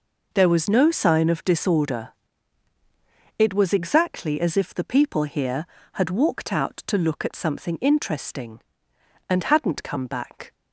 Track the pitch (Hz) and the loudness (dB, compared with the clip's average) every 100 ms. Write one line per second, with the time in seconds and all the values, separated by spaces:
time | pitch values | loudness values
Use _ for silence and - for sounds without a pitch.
0 | _ _ _ - 185 170 175 220 311 - | _ _ _ 2 4 4 2 4 4 4
1 | 180 160 165 165 - 170 190 160 147 120 | 2 4 2 0 0 0 2 0 0 -4
2 | 117 _ _ _ _ _ _ _ _ _ | -8 _ _ _ _ _ _ _ _ _
3 | _ _ _ - 220 202 190 196 170 302 | _ _ _ 0 0 2 2 0 2 2
4 | 339 - 160 151 170 196 190 - 175 269 | 2 -4 -4 -2 0 0 -2 -6 0 2
5 | 294 156 147 147 127 131 165 - _ - | 2 0 -2 -4 -4 -4 -8 -16 _ -4
6 | 180 185 311 - - 175 139 - - 196 | -2 0 -2 -2 -4 -4 -4 -8 -4 0
7 | 160 156 - - 165 143 - 165 277 294 | 0 -2 -8 -4 -6 -4 -6 -2 0 0
8 | - 143 - 147 117 113 _ _ _ _ | 0 -8 -6 -10 -12 -16 _ _ _ _
9 | _ _ _ 185 - 311 - - - 135 | _ _ _ -2 2 0 0 -6 -6 -6
10 | 127 127 - - - _ _ | -6 -8 -10 -16 -20 _ _